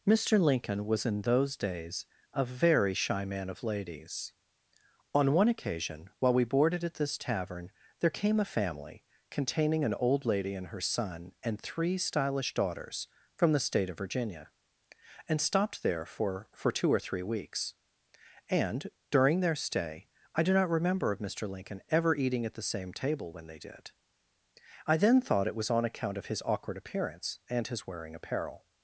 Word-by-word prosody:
"Mister 220 0 +6
Lincoln 120 - +2
was 110 0 +1
in 105 -3 0
those 130 +5 +3
days 85 -3 -4 0.3
a 135 - +2
very 125 - +4
shy 100 +1 +1
man 95 -1 -5
of 95 - -9
ladies. 95 -8 -5 0.8
On 140 -1 +5
one 195 +7 +6
occasion, 85 - -2
while 130 -1 +4
we 125 0 +5
boarded 155 +8 +3
at 170 -1 -3
this 145 -1 -1
tavern, 90 -6 -4 0.3
there 170 - +4
came 210 +6 +1
a 210 - +2
family, 80 - -4 0.3
containing 155 +2 +1
an - - +1
old 135 +3 +2
lady 100 -3 0
and 95 -1 -7
her 90 +3 -9
son 90 -3 -2
and 110 -3 -3
three 175 +3 -1
stylish 140 -6 0
daughters, - - -2 0.3
from 170 -2 +5
the 145 - +4
State 95 -7 +1
of 85 - -13
Virginia, 100 -5 -4 0.8
and 155 - +2
stopped 195 +7 +2
there 85 -2 0
for 95 +1 -4
for - - 0
two - - +2
or - - +5
three 90 -1 -5
weeks; 105 0 -3 0.7
and, - - 0 0.2
during 140 +5 +6
their 175 -3 +2
stay, 80 - -3 0.3
I 160 - +3
do 175 +3 +3
not 190 -1 +5
remember 175 - +2
of 100 - -5
Mister 105 +1 -4
Lincoln 95 +1 -10
ever 165 0 +4
eating 130 -3 0
at 110 0 -5
the 110 - -8
same 95 -4 -2
table 135 - -3
when 80 -2 -13
they 80 -1 -13
did. - - -14 1.0
I 155 - +6
then 230 +9 +7
thought 100 - +1
it 110 - -3
was 110 - -1
on 115 0 +3
account 105 -3 -3
of 100 - -7
his - - -2
awkward - - -2
appearance - - -4
and 120 -2 -1
his 120 -4 -5
wearing 80 -3 -9
apparel." 80 - -6
115 Hz, 175 wpm, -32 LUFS, 95-155 Hz, 1.0 s, then